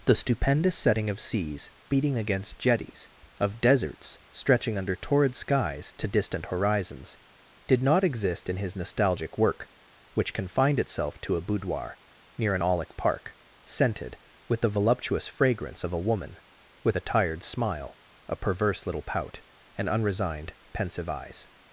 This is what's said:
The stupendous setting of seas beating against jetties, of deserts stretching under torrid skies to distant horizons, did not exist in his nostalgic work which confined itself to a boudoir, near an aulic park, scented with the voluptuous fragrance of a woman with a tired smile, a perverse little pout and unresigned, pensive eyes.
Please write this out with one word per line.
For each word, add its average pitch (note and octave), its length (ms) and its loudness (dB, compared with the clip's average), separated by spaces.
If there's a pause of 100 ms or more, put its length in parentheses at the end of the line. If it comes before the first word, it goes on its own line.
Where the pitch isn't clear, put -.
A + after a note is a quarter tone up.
The B2 100 8
stupendous C#3+ 600 2
setting G#2+ 360 2
of G2+ 80 -4
seas D2+ 500 -2 (180)
beating C#3 300 2
against G2+ 400 -2
jetties, - 520 0 (300)
of G2+ 220 0
deserts A#2 560 2 (140)
stretching - 440 2
under F#2+ 200 -2
torrid C#3+ 400 0
skies F#2+ 580 -2
to - 140 -6
distant G2+ 400 0
horizons, F#2 720 -2 (500)
did B2+ 160 4
not D#3 200 4
exist G#2 460 0
in F#2 80 -2
his F#2+ 180 -4
nostalgic F2+ 600 0
work A2 320 2 (460)
which - 180 0
confined C3 460 0
itself - 420 -2
to - 140 0
a E2+ 60 0
boudoir, F2 580 -4 (360)
near G#2+ 200 0
an F2+ 80 0
aulic F2 340 0
park, - 400 -2 (300)
scented G#2 520 -2 (300)
with A#2 140 0
the A2+ 80 2
voluptuous G#2 580 2
fragrance A2+ 560 0
of F2 100 -4
a E2+ 60 -2
woman F#2+ 400 -2 (460)
with A2+ 100 4
a - 80 -2
tired F2+ 400 0
smile, F2 540 -4 (320)
a - 80 -4
perverse G2 500 0
little D#2+ 160 -4
pout - 380 -6 (360)
and G2 120 -2
unresigned, F#2 640 -2 (200)
pensive F2 360 -4
eyes. - 400 -8 (240)